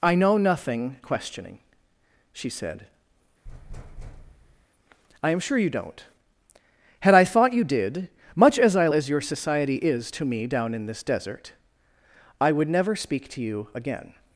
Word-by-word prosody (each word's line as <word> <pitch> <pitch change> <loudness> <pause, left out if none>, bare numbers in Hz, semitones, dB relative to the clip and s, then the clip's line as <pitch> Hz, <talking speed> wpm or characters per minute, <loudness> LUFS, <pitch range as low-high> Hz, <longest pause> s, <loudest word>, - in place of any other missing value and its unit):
"I 175 0 +4
know 195 +3 +4
nothing 135 - -1
questioning," - - -8 0.7
she - - -8
said. - - -10 2.4
"I 155 - +1
am 170 - 0
sure 260 +8 -1
you 180 -7 +1
don't. - - -9 1.0
Had 195 +1 +7
I 185 - +11
thought 230 +7 +4
you 240 -1 +2
did, 160 - -3 0.3
much 285 -4 +7
as 230 -5 +5
I 170 -3 +4
as 150 -2 0
your 145 0 0
society 145 -1 -2
is 125 -8 -2
to 155 - -6
me 120 -3 -4
down 115 -4 -3
in 110 -2 -8
this 110 0 -10
desert, - - -6 0.9
I 150 - +5
would 155 0 0
never 185 +6 +1
speak 140 -8 -6
to 135 -1 -10
you 105 -2 -7
again. - - -9
150 Hz, 150 wpm, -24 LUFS, 130-185 Hz, 2.4 s, I